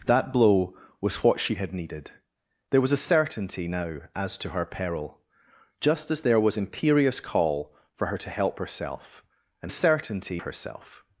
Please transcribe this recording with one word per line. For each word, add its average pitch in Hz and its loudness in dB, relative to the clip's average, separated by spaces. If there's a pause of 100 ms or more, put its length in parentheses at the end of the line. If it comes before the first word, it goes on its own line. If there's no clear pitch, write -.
That 127 2
blow 104 4 (240)
was - 0
what 120 4
she - -2
had 90 -6
needed. 82 -8 (600)
There 135 6
was 131 2
a 143 4
certainty 110 0
now 85 -4 (160)
as 98 -2
to 85 -6
her 85 -2
peril, 82 -6 (600)
just 156 0
as 156 0
there 117 4
was 107 2
imperious 139 0
call 76 -2 (200)
for 95 -2
her 95 -4
to - -6
help 98 -2
herself - -8 (380)
and 92 -4
certainty 110 0
herself. - -8 (160)